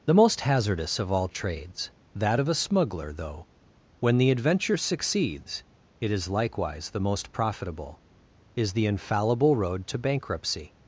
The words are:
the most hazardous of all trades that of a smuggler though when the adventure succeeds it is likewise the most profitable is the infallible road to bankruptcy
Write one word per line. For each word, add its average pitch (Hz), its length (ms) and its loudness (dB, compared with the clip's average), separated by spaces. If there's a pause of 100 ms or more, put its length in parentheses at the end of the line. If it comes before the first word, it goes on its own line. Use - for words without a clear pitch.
the 160 80 6
most 214 260 6
hazardous 104 560 0
of 92 140 -2
all 92 160 2
trades 85 640 -6 (240)
that 107 260 2
of 139 80 2
a 165 80 0
smuggler 95 560 -2
though 78 380 -10 (500)
when 120 180 4
the 127 140 6
adventure 160 460 2
succeeds - 880 -4 (340)
it 113 100 -2
is 95 200 -2
likewise 92 640 -2
the 101 100 -4
most 101 320 -2
profitable 85 680 -6 (540)
is 110 160 0
the 107 160 0
infallible 113 680 2
road 92 300 -2
to 127 120 -6
bankruptcy 120 760 -4 (140)